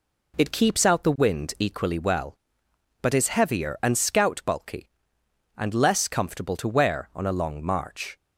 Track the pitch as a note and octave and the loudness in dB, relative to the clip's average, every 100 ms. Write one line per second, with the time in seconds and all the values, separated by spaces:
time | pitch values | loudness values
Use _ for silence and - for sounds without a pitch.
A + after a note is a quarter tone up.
0 | _ _ _ - C#3+ - A3+ - G3+ E3+ | _ _ _ 0 0 4 2 4 4 4
1 | E3 C#3 B2 D#2+ D2+ - G#2 - F#2 E2+ | 2 4 2 2 -6 -4 -4 -2 -2 0
2 | F2+ F2 C#2 _ _ _ _ _ _ _ | 0 -2 -4 _ _ _ _ _ _ _
3 | B2+ C3+ B2 A3+ G#3+ G#2 D2+ - A#2+ A#2+ | 0 2 0 2 2 2 -2 -2 0 0
4 | - G#3+ G3+ - - D#2 - - _ _ | 0 2 2 0 -4 -4 -6 -14 _ _
5 | _ _ _ _ _ - G#2+ A2+ D3 G3 | _ _ _ _ _ -6 -4 2 2 2
6 | - - F#2+ - G2 F2+ A2+ A#2+ C3 D2 | -2 -2 -4 -6 -6 -4 0 2 2 0
7 | - - G2 F#2 D#2+ D2+ D#2+ F#2 - - | -8 -4 -2 -2 -2 -4 -2 -4 -4 -12
8 | - - _ | -14 -14 _